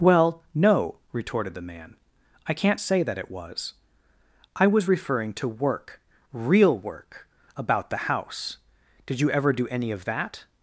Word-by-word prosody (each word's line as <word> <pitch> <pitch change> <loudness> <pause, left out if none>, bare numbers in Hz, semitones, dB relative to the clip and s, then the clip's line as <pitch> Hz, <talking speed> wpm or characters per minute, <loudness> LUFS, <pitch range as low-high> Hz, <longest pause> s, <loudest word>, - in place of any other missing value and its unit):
"Well, 165 -2 +6
no," 200 +5 +4 0.2
retorted 110 -5 -4
the 90 - -10
man, 85 -2 -14 0.5
"I 160 - 0
can't 200 +6 +2
say 190 -4 +2
that 100 - -4
it 95 - -8
was. 90 -2 -8 0.8
I 190 - +5
was 205 -1 +4
referring 135 - 0
to 130 - -3
work 130 +5 -4 0.3
real 150 - +5
work - - -13 0.3
about - - -1
the - - -3
house. - - -4 0.5
Did 130 - -4
you 150 +1 +3
ever 145 0 +3
do 125 -1 -2
any 120 -2 -3
of 100 -4 -7
that?" - - -5
140 Hz, 160 wpm, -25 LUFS, 110-180 Hz, 0.8 s, Well